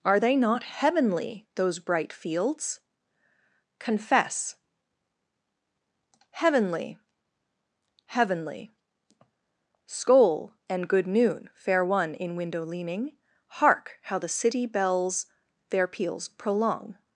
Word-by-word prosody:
Are 195 +1 +5
they 235 +5 +4
not 240 -2 +2
heavenly 235 - 0
those 185 -2 0
bright 175 -3 -2
fields? 185 - -3 1.0
Confess!" 215 -2 +1 1.8
Heavenly! 240 - +1 1.1
Heavenly! 205 -1 -2 1.2
Skål - - +5
and 180 -2 -3
good 190 0 +3
noon, 225 +3 +1
fair 185 -1 +1
one 180 -5 0
in 175 -1 -7
window 170 -1 -5
leaning, 175 - -6 0.3
Hark - - +3
how 190 - -3
the 175 -2 -6
city 235 +8 +1
bells 185 -4 0 0.4
their 185 -2 +2
peals 180 -1 -6
prolong! 215 0 -2
195 Hz, 95 wpm, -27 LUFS, 180-235 Hz, 1.8 s, Are